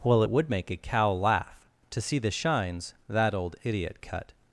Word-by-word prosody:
Well, 120 Hz, -3 st, +6 dB
it 110 Hz, -, +4 dB
would 150 Hz, +6 st, +2 dB
make 90 Hz, -2 st, -2 dB
a 90 Hz, -, -3 dB
cow 105 Hz, +3 st, +2 dB
laugh 100 Hz, +4 st, +1 dB, 0.3 s
to -, -, -3 dB
see 115 Hz, +8 st, 0 dB
the 110 Hz, -4 st, 0 dB
shines 90 Hz, -, -1 dB, 0.2 s
that 110 Hz, 0 st, +3 dB
old 90 Hz, -3 st, -4 dB
idiot 105 Hz, -8 st, -3 dB
cut. -, -, -9 dB
110 Hz, 200 wpm, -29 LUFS, 90-115 Hz, 0.3 s, Well